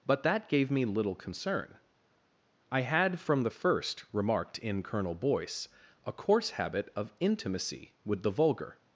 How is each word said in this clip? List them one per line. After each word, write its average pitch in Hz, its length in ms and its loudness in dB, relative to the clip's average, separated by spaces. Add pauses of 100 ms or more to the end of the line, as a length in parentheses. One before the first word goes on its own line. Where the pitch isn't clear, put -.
But 139 180 2
that 208 260 0
gave 139 200 4
me 135 160 2
little 101 300 0
concern, - 640 -6 (920)
I 131 100 2
had 170 380 0
from 139 240 2
the 113 60 2
first - 640 -2
remarked 104 440 0
in 101 260 -4
Colonel 95 320 -2
Boyce 90 520 -2 (380)
a - 60 -4
coarse - 400 2
habit 90 440 -2
of 107 240 -4
intimacy 98 840 -2
with 101 200 -2
the 104 80 4
vulgar." 143 500 0 (140)